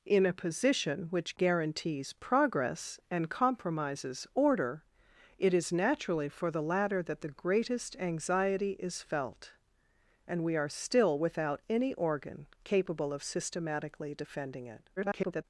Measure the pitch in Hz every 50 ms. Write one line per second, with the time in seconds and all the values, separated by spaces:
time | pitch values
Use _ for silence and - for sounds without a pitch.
0 | _ - 202 196 190 180 175 - - 170 156 - - 269 277 - - 160 143 185
1 | 185 165 185 175 165 - - - 185 180 175 170 160 156 151 - - 170 156 139
2 | 135 - - _ - - 254 269 294 262 - 156 127 123 160 - - - - -
3 | _ _ 180 170 165 160 - - 247 254 262 - - 180 165 156 151 143 139 135
4 | - 131 127 - - - _ 254 285 294 269 190 139 120 139 156 _ _ _ _
5 | _ _ _ _ - - _ _ - 190 180 175 160 - 180 170 185 233 302 -
6 | - - 175 156 143 143 - - 180 170 156 165 151 156 175 196 202 202 208 185
7 | 165 - 151 - - 151 139 - - 175 190 226 226 - 247 240 - - - -
8 | 185 175 165 156 - - 180 185 190 196 196 190 202 202 196 - - 180 - -
9 | - - 165 147 135 113 - _ - - - _ _ _ _ _ _ _ _ _
10 | _ _ _ _ _ - 175 170 165 165 165 156 147 147 - - - - - 247
11 | 226 175 147 143 160 165 - 165 156 147 143 - _ - 220 233 254 269 - -
12 | 175 160 151 139 - - - - 143 - - _ _ - 208 190 185 - 170 156
13 | 151 143 143 143 - - - 175 - - - 185 165 160 151 151 156 147 - _
14 | 156 147 147 - 147 - - 147 139 135 131 135 123 120 107 - _ _ _ 190
15 | 202 190 202 - 190 185 175 165 151